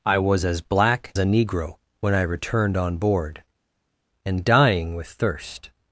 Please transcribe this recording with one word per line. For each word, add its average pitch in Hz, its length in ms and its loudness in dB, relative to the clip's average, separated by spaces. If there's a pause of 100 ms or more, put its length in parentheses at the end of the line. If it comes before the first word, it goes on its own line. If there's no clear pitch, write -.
I 98 120 2
was 98 260 2
as 87 180 -2
black 110 560 0
a 95 80 2
negro 98 480 0 (260)
when 101 140 0
I 95 80 2
returned 92 560 -2
on 87 180 -2
board, 85 480 -2 (800)
and 92 200 -2
dying 104 500 2
with 85 140 -10
thirst. - 640 -6 (200)